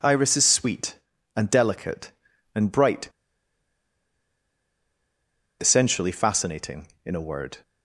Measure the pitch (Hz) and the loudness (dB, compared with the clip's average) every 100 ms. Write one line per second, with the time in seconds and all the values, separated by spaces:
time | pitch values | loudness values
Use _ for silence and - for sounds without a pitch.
0 | 143 139 139 143 135 - 127 - - - | 2 2 2 2 2 2 0 -4 -10 -14
1 | _ _ _ - 104 127 117 95 82 - | _ _ _ -4 2 4 4 -2 -8 -10
2 | - _ _ _ _ 107 104 139 139 98 | -14 _ _ _ _ -2 0 4 2 2
3 | - _ _ _ _ _ _ _ _ _ | -10 _ _ _ _ _ _ _ _ _
4 | _ _ _ _ _ _ _ _ _ _ | _ _ _ _ _ _ _ _ _ _
5 | _ _ _ _ _ _ - 127 127 - | _ _ _ _ _ _ 2 4 4 0
6 | 90 - 110 - 87 78 - 69 - _ | -4 0 0 0 -4 -8 -10 -14 -18 _
7 | - 87 78 71 67 - _ _ | -8 -6 -6 -8 -10 -14 _ _